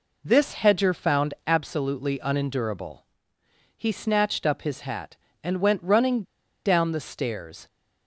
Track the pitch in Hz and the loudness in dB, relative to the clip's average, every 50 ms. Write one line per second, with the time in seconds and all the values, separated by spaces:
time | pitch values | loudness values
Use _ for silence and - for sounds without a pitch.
0 | _ _ _ _ - 147 220 277 285 - - - - 214 202 - 202 185 175 - | _ _ _ _ 0 4 4 4 4 2 -8 2 4 4 4 4 2 0 0 0
1 | - 170 147 143 147 147 - _ _ 160 165 160 143 - - 156 139 135 143 120 | 0 2 2 2 2 0 -4 _ _ 0 0 0 0 -2 -4 -2 -2 -2 -4 -2
2 | 127 143 139 135 - 139 139 143 139 139 127 131 117 110 104 87 92 80 69 - | -2 -4 -4 -2 -2 -2 0 0 0 0 -2 -2 -2 -2 -4 -4 -8 -10 -10 -14
3 | _ _ _ _ _ _ _ _ _ _ _ _ _ _ _ _ - 226 202 - | _ _ _ _ _ _ _ _ _ _ _ _ _ _ _ _ -4 -4 -4 -2
4 | - 214 214 208 208 208 - - - 156 139 - - 151 135 - - 139 117 98 | -2 0 2 2 2 0 -2 -2 0 0 0 0 -2 -6 -6 -4 -6 -6 -6 -6
5 | 80 - - _ _ _ _ _ - 185 185 180 180 202 208 - 175 180 202 226 | -8 -12 -18 _ _ _ _ _ -6 -4 -2 0 0 0 0 0 2 2 4 4
6 | 254 262 254 233 190 _ _ _ _ _ _ _ _ 202 180 170 165 165 160 156 | 4 2 0 -2 -4 _ _ _ _ _ _ _ _ 2 2 2 2 0 -2 -4
7 | - - - - 139 120 110 98 85 80 82 - - _ _ _ _ _ _ _ | -6 -8 -6 -4 -4 -2 -2 -6 -8 -12 -16 -18 -20 _ _ _ _ _ _ _
8 | _ | _